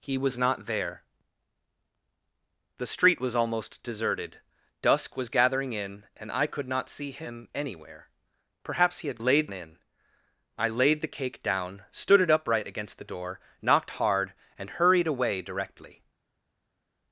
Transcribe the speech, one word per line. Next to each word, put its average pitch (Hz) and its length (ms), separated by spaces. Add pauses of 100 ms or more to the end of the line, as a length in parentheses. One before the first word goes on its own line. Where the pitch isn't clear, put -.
He 135 160
was 131 200
not 127 280
there. 98 380 (1800)
The 123 80
street - 340
was 120 140
almost 113 480
deserted 104 540 (440)
dusk 131 340
was 127 140
gathering 127 440
in, 101 320 (120)
and 107 140
I 139 160
could 139 200
not 131 220
see 143 220
him 120 420
anywhere. 80 560 (540)
Perhaps - 360
he 151 100
had 117 100
laid 135 340
in. 85 280 (800)
I 113 120
laid 139 320
the - 80
cake - 340
down, 95 480
stood 190 300
it 160 100
upright 113 340
against 104 320
the 101 140
door, 90 300 (200)
knocked 135 380
hard, 98 340 (240)
and 101 140
hurried 175 380
away 120 320
directly. 90 640 (1080)